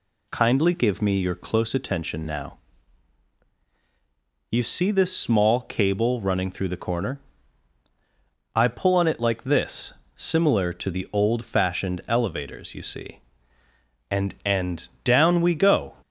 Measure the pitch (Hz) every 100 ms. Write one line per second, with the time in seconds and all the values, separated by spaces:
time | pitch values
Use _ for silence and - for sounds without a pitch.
0 | _ _ _ - 117 135 170 175 110 92
1 | 104 98 90 87 - 110 113 131 - 87
2 | 82 80 78 76 71 - _ _ _ _
3 | _ _ _ _ _ _ _ _ _ _
4 | _ _ _ _ _ 120 120 - 185 190
5 | 180 - - 110 107 123 - - 98 98
6 | 117 123 95 92 92 - 95 90 - 87
7 | 101 139 - _ _ _ _ _ _ _
8 | _ _ _ _ _ - 120 - 185 180
9 | 165 - 117 117 127 139 - - - -
10 | _ - - 165 165 107 90 85 101 87
11 | - 104 104 117 - 110 92 87 92 90
12 | - 120 110 80 69 64 - - - 50
13 | - - _ _ _ _ _ _ _ _
14 | _ 101 98 - 101 98 90 85 - _
15 | - 127 165 175 175 160 196 123 69 -
16 | _